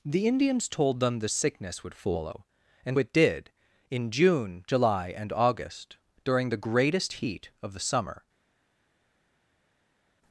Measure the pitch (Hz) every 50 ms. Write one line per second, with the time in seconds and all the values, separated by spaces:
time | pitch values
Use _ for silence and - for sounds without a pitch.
0 | _ 147 143 185 208 226 254 262 277 269 262 240 - - - - 147 135 127 123
1 | 127 123 120 117 107 104 - - - 117 - _ 104 90 - - - 90 - -
2 | - 104 87 82 78 76 - - - _ _ _ _ _ _ _ _ 127 131 139
3 | 127 - - 160 160 120 82 73 - - _ _ _ _ _ _ _ _ 131 123
4 | 120 113 110 127 170 185 175 143 113 95 87 87 - - 135 127 123 113 101 92
5 | 87 90 - - 107 101 92 104 117 123 120 - - - - - - _ - _
6 | _ _ _ _ _ 135 127 127 127 127 113 107 - 113 110 123 131 147 170 190
7 | - - - - - 120 90 - - - _ _ - 104 98 95 - - - 127
8 | 98 - - - _ _ _ _ _ _ _ _ _ _ _ _ _ _ _ _
9 | _ _ _ _ _ _ _ _ _ _ _ _ _ _ _ _ _ _ _ _
10 | _ _ _ _ _ _